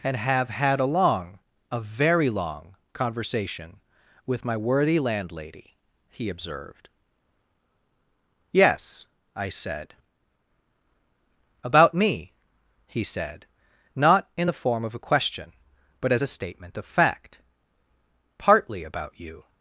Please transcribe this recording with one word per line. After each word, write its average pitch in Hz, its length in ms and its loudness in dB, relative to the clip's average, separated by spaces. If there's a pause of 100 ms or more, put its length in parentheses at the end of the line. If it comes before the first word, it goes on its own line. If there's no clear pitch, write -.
"And 135 140 -2
have 127 320 0
had 135 300 0
a 131 60 2
long, 131 520 0 (340)
a 120 80 -4
very 135 520 2
long, 85 440 -6 (160)
conversation 110 880 -6 (460)
with 123 180 -4
my 113 140 -2
worthy 139 420 2
landlady," 87 760 -6 (320)
he - 180 -6
observed. 82 640 -10 (1600)
"Yes," - 540 2 (300)
I 101 140 -6
said. 78 440 -8 (1700)
"About 151 300 6
me," 165 400 0 (540)
he 113 160 -2
said, 82 420 -6 (500)
not 165 400 4
in 175 120 -2
the 175 140 -2
form 117 260 -2
of 110 100 -8
a - 100 -12
question 98 480 -2 (460)
but 127 140 0
as 120 100 2
a - 60 0
statement - 500 -6
of 107 80 -10
fact. - 560 0 (960)
"Partly 143 460 2
about 80 360 -10
you." 80 280 -14 (140)